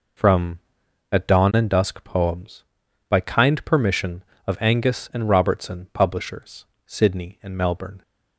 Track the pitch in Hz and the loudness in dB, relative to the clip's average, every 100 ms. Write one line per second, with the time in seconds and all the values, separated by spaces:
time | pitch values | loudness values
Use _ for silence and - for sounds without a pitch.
0 | _ _ 104 92 87 85 _ _ _ _ | _ _ 2 2 0 -8 _ _ _ _
1 | _ 98 - 92 95 113 107 92 95 - | _ -4 2 4 4 2 2 0 -2 -8
2 | - 92 87 87 - - _ _ _ _ | -6 -2 -2 -4 -14 -20 _ _ _ _
3 | _ 95 - - 131 151 - 151 110 - | _ -2 0 2 2 0 0 0 2 -2
4 | 90 87 _ _ - 90 110 120 127 123 | -6 -10 _ _ -8 -2 0 2 0 -4
5 | - 120 110 95 98 95 - 90 92 - | -10 -6 2 2 2 -2 -6 -12 -12 0
6 | 98 90 - - - - _ _ _ - | 0 0 -10 -14 -18 -20 _ _ _ 0
7 | 107 92 87 - 98 92 90 87 95 92 | 0 0 -12 -14 -12 -4 -2 -2 -10 -14
8 | _ _ _ | _ _ _